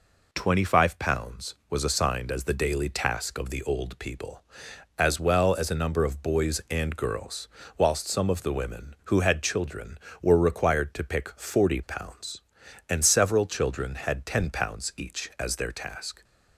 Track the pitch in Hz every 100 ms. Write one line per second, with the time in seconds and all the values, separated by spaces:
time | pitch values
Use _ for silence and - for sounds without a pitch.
0 | _ _ _ - 95 92 95 85 85 -
1 | - 64 57 60 - - _ 71 71 -
2 | 76 62 62 65 65 69 73 71 71 -
3 | 67 60 - - 65 67 71 64 64 62
4 | - 64 - - _ - - - - -
5 | 78 78 82 90 92 90 82 80 82 80
6 | 73 69 - 80 80 78 - 82 78 78
7 | 65 53 - - - - - - 82 78
8 | - - 95 90 76 67 64 57 69 -
9 | - 98 92 78 - 101 80 - 62 -
10 | - - 92 85 85 - 85 78 71 -
11 | - 76 - - - 117 95 65 - -
12 | - - - - _ _ - - - 85
13 | - - 98 107 101 - 67 65 65 65
14 | - 67 - 107 82 - 55 53 - -
15 | 65 - - - 64 - 62 - - -
16 | - - _ _ _